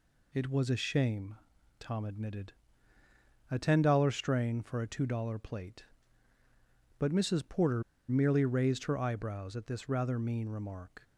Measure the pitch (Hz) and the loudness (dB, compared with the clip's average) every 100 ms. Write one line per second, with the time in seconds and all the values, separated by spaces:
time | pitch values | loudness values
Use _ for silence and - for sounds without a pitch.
0 | _ _ _ 135 131 135 127 123 - 147 | _ _ _ -6 -2 0 2 0 2 2
1 | 127 107 98 107 _ _ _ _ - 113 | 2 0 -8 -14 _ _ _ _ -8 -6
2 | 107 101 107 101 98 _ _ _ _ - | -4 -6 -6 -6 -10 _ _ _ _ -20
3 | _ _ _ _ _ 131 - 156 151 143 | _ _ _ _ _ -2 4 6 8 6
4 | 143 - - 131 117 117 110 120 117 - | 4 2 0 2 2 -2 -4 -6 -4 -2
5 | 131 117 113 110 - 110 92 - - _ | -2 -2 -4 -6 -8 -10 -10 -16 -20 _
6 | _ _ _ _ _ _ _ _ _ _ | _ _ _ _ _ _ _ _ _ _
7 | 143 175 196 170 - - 165 120 - _ | 0 2 2 -2 -2 0 2 2 -2 _
8 | - 131 143 143 135 127 131 127 - 139 | -2 2 4 4 4 2 2 0 -2 -2
9 | 123 113 110 101 95 117 113 120 - 131 | -2 -4 -6 -6 -8 -10 -8 -8 -2 -2
10 | 127 123 117 117 110 107 101 95 90 - | 0 0 0 -2 -4 -4 -6 -8 -14 -20
11 | _ | _